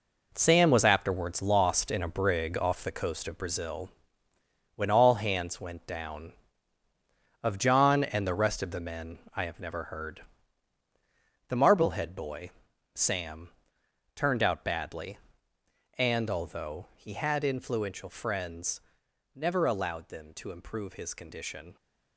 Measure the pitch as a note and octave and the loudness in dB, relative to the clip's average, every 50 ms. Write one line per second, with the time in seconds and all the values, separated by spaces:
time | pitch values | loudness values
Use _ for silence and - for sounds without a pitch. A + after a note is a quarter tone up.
0 | _ _ _ _ _ _ _ - - - E3 F3 F3 E3 C3 A2 A#2 G#2+ G2+ - | _ _ _ _ _ _ _ 2 4 6 8 8 8 8 8 8 8 6 6 6
1 | - G2 F#2 F#2 F2 F2 F2 - G2 G2+ G#2 G2+ F#2 F2 - - - - - G2 | 2 -2 -2 -2 -4 -4 -4 -2 0 4 4 4 4 4 2 0 -2 0 -2 -2
2 | - - - - F#2+ G2 F2+ E2 D#2+ D#2+ F2 - F2+ F#2 F2 - - - - - | -2 -4 -2 2 2 2 2 2 0 -2 -2 0 0 0 -2 -2 -6 -8 -6 -4
3 | - F2 D#2 - - - E2+ - F#2+ E2+ - - E2+ D#2+ D#2 E2 F2 G2 _ _ | -4 -4 -4 -4 -8 -8 -6 -6 -4 -4 -2 -4 -4 -4 -6 -8 -8 -10 _ _
4 | _ _ _ _ _ _ _ _ _ _ _ _ _ _ _ - G#2 G2 G#2 A#2 | _ _ _ _ _ _ _ _ _ _ _ _ _ _ _ -2 0 4 6 8
5 | B2 B2 A#2+ G#2 G#2+ G#2+ F#2+ F2+ F2 F2 - - F#2+ F2 F2 E2 _ - F2 E2 | 8 8 6 4 0 0 0 0 -2 -4 -6 -8 -8 -8 -8 -10 _ -8 -8 -6
6 | E2 D#2 D#2 D2+ D#2+ D#2+ - _ _ _ _ _ _ _ _ _ _ _ _ _ | -6 -8 -8 -10 -12 -14 -16 _ _ _ _ _ _ _ _ _ _ _ _ _
7 | _ _ _ _ _ _ _ _ - A#2 G2+ G2 - B2+ B2+ C3+ C#3 C#3 C#3+ C#3+ | _ _ _ _ _ _ _ _ -4 -4 -2 2 2 4 6 6 6 6 6 4
8 | C#3 - - G#2+ G2+ F#2 F2+ F#2+ G#2+ G#2+ - - G2 E2+ E2 F2 E2 E2 E2 E2 | 2 0 -2 -2 0 0 2 2 2 2 2 -2 -6 -6 -4 -6 -6 -6 -8 -8
9 | D#2+ E2 E2 - - - - - F2+ E2+ E2 - - E2 - E2+ D#2+ - D#2+ D#2+ | -10 -10 -12 -16 -18 -12 -8 -6 -6 -6 -6 -8 -10 -8 -6 -8 -8 -8 -8 -8
10 | D#2+ D#2 D2+ - - - _ _ _ _ _ _ _ _ _ _ _ _ _ _ | -8 -10 -12 -14 -20 -20 _ _ _ _ _ _ _ _ _ _ _ _ _ _
11 | _ _ _ _ _ _ _ _ _ _ C3 A#2+ C3+ E3 G#3 F3+ E3 G2 E2+ F#2+ | _ _ _ _ _ _ _ _ _ _ 0 4 6 6 6 6 4 0 0 -4
12 | E2+ D#2+ F#2 F#2 D#2+ D2+ D2+ D2+ F2+ F2+ _ _ _ _ _ _ _ _ _ - | -6 -6 -8 -10 -8 -8 -8 -10 -12 -14 _ _ _ _ _ _ _ _ _ 0
13 | - - G2 F2+ E2+ D#2 D#2 D#2+ E2+ E2+ _ _ _ _ _ _ _ _ _ _ | 2 2 2 0 -4 -8 -12 -12 -16 -18 _ _ _ _ _ _ _ _ _ _
14 | _ _ _ - - C#3+ C3 A2+ A2 F#2+ F2 - _ G2 E2+ E2 D2+ D2+ - E2 | _ _ _ -2 0 0 2 4 4 2 2 0 _ -2 -2 -2 -4 -6 -8 -8
15 | F2 F#2 G#2 - _ _ _ _ _ _ _ _ _ _ _ _ _ _ _ - | -8 -10 -12 -14 _ _ _ _ _ _ _ _ _ _ _ _ _ _ _ -2
16 | B2+ A#2+ A#2+ A#2 A2+ G#2+ G2 E2+ E2+ D#2+ - E2+ D#2+ D2+ D2+ F2 G2 _ _ _ | 0 0 2 0 0 -2 -2 -4 -4 -6 -6 -8 -8 -6 -8 -10 -12 _ _ _
17 | - A2 G2 - - D3+ D3 D3 C#3+ C#3 C3 B2+ - - B2 A2+ G#2 G2 F2+ - | -14 -12 -8 -6 -4 -2 -2 0 0 -2 -2 -2 -4 -4 -2 -2 -2 -4 -6 -10
18 | - F2+ - - - A#2 G#2 F#2+ F2+ E2+ E2+ E2+ E2+ - - - _ _ _ _ | -14 -12 -12 -8 -4 -4 -2 -2 -4 -6 -8 -6 -4 -4 -4 -4 _ _ _ _
19 | _ _ _ _ _ _ _ C3 D3+ E3+ F3 F#3 E3 C3 A2 F#2+ F#2+ F2 E2+ E2 | _ _ _ _ _ _ _ -6 -4 -2 0 2 2 2 0 0 -2 -4 -4 -6
20 | E2 _ F2+ D#2+ D2+ D2+ D#2 - - G#2+ F2 F2 - - - A2 G#2 F#2+ - - | -10 _ -12 -12 -12 -12 -16 -12 -10 -10 -10 -10 -10 -8 -6 -6 -6 -6 -8 -8
21 | F2+ - - - F2 D#2+ D#2+ E2 D#2+ - - D#2 D#2 F2 F2 _ _ _ _ _ | -8 -8 -8 -10 -12 -12 -12 -10 -10 -10 -10 -12 -14 -16 -20 _ _ _ _ _
22 | _ _ _ | _ _ _